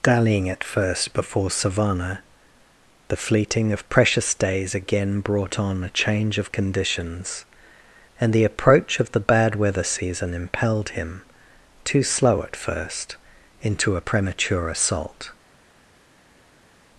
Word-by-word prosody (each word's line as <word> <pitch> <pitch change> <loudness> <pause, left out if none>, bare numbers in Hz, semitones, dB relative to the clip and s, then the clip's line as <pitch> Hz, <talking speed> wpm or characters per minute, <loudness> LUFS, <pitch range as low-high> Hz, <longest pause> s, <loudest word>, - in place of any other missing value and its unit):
Dallying 110 -7 +4
at 95 - -5
first 95 -5 -1
before 95 -3 -2
Savannah, 95 -1 -1 0.9
the - - 0
fleeting 110 0 +1
of 100 - -5
precious - - +4
days 95 0 -1
again 100 +1 -1
brought 100 0 -2
on 95 -3 -2
a 95 - -8
change 105 -1 +1
of 105 - -5
conditions, 95 -3 -3 0.7
and 115 -2 +2
the 110 -1 +5
approach 105 - +5
of - - -1
the - - +1
bad 110 +1 +4
weather 100 -3 0
season 90 0 -3
impelled 105 +5 -2
him, 85 +3 -8 0.6
too - - +3
slow - - +3
at - - -11
first, - - -6 0.4
into 105 -1 0
a 85 - -4
premature 95 -3 -1
assault. 80 - -2
100 Hz, 125 wpm, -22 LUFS, 95-105 Hz, 0.9 s, the